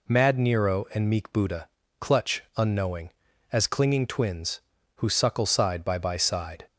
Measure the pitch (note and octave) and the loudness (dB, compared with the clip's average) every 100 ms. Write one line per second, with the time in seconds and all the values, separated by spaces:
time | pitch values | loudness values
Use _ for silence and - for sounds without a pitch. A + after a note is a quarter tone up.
0 | - A#2+ C3+ C3 B2 A2+ G2+ F#2+ - G#2+ | 2 4 4 4 2 4 2 0 -2 -2
1 | G#2+ G#2+ - A2 F#2+ E2+ - _ _ _ | 2 0 0 -2 0 -2 -10 _ _ _
2 | - C3+ - - - - A2 G2+ F#2+ F2 | 0 0 0 -8 -6 -2 0 0 -2 -6
3 | E2+ _ _ _ _ A#2 - - C#3 C#3 | -12 _ _ _ _ -2 0 0 2 2
4 | B2 - A2 F2 E2 - _ _ _ _ | 0 0 -2 -2 -8 -10 _ _ _ _
5 | A2 - B2 - G#2 - G2+ F2 E2+ F#2 | -2 2 0 0 0 2 0 0 -2 -2
6 | F2 F2+ - F#2 E2+ E2 - | -2 -2 -2 -2 -6 -14 -18